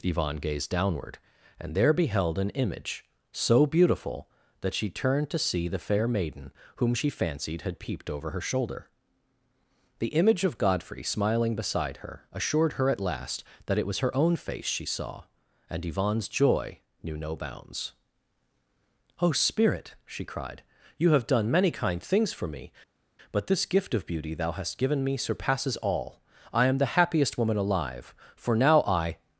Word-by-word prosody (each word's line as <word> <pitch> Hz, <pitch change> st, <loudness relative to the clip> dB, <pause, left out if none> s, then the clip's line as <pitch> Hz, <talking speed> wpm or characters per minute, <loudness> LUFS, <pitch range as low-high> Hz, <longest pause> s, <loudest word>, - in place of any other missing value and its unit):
Yvonne 80 Hz, -4 st, -1 dB
gazed 75 Hz, -1 st, -3 dB
downward 90 Hz, -5 st, -2 dB, 0.4 s
and 80 Hz, -, -8 dB
there 155 Hz, -, +6 dB
beheld 100 Hz, -, +1 dB
an 95 Hz, +1 st, 0 dB
image, 130 Hz, -10 st, -3 dB, 0.3 s
so 125 Hz, +6 st, +5 dB
beautiful 175 Hz, +4 st, +2 dB, 0.3 s
that 95 Hz, 0 st, -2 dB
she 105 Hz, -, -1 dB
turned 135 Hz, -, 0 dB
to 165 Hz, -, -2 dB
see 85 Hz, -, +1 dB
the 85 Hz, +2 st, -3 dB
fair 105 Hz, +5 st, +1 dB
maiden 80 Hz, -, -3 dB, 0.3 s
whom 120 Hz, 0 st, +2 dB
she 145 Hz, +5 st, +1 dB
fancied 80 Hz, -, -4 dB
had -, -, -5 dB
peeped -, -, -8 dB
over 75 Hz, -1 st, -5 dB
her -, -, -5 dB
shoulder. -, -, -3 dB, 1.1 s
The 115 Hz, +6 st, -3 dB
image 185 Hz, +3 st, +5 dB
of 175 Hz, -, +1 dB
Godfrey 95 Hz, -3 st, 0 dB
smiling 115 Hz, +2 st, +1 dB
beside 105 Hz, -5 st, -2 dB
her -, -, -13 dB
assured 155 Hz, 0 st, +2 dB
her 135 Hz, 0 st, +1 dB
at -, -, +1 dB
last 75 Hz, -10 st, -3 dB, 0.2 s
that -, -, +1 dB
it -, -, +1 dB
was 100 Hz, 0 st, -2 dB
her 130 Hz, -1 st, 0 dB
own 165 Hz, +4 st, +4 dB
face -, -, -8 dB
she -, -, -1 dB
saw, -, -, -5 dB, 0.4 s
and 85 Hz, +2 st, -5 dB
Yvonne's 100 Hz, +5 st, -1 dB
joy 140 Hz, -, +2 dB, 0.2 s
knew 80 Hz, -2 st, -6 dB
no 80 Hz, +1 st, -5 dB
bounds. -, -, -7 dB, 1.3 s
"Oh, 175 Hz, 0 st, +4 dB
Spirit!" 220 Hz, +8 st, +2 dB
she -, -, -8 dB
cried. -, -, -9 dB, 0.3 s
"You 170 Hz, 0 st, +5 dB
have 135 Hz, -7 st, +4 dB
done 110 Hz, 0 st, +2 dB
many 185 Hz, +2 st, +5 dB
kind 90 Hz, -, -2 dB
things 205 Hz, -, +2 dB
for 90 Hz, -, -5 dB
me, 75 Hz, -4 st, -10 dB, 0.6 s
but 105 Hz, -, -1 dB
this 195 Hz, -2 st, +3 dB
gift 195 Hz, -7 st, +1 dB
of 100 Hz, -8 st, -1 dB
beauty 80 Hz, -1 st, -4 dB
thou 80 Hz, +1 st, -2 dB
hast 95 Hz, -3 st, -5 dB
given 135 Hz, +2 st, +1 dB
me 135 Hz, 0 st, 0 dB
surpasses 135 Hz, -1 st, -1 dB
all! -, -, -3 dB, 0.3 s
I 120 Hz, +2 st, +5 dB
am 130 Hz, +1 st, +3 dB
the 135 Hz, -3 st, +1 dB
happiest 165 Hz, -7 st, +4 dB
woman 110 Hz, -2 st, +2 dB
alive, 90 Hz, -12 st, -2 dB, 0.2 s
for 120 Hz, -, 0 dB
now 150 Hz, +7 st, +7 dB
I 85 Hz, -3 st, 0 dB
110 Hz, 170 wpm, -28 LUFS, 85-140 Hz, 1.3 s, now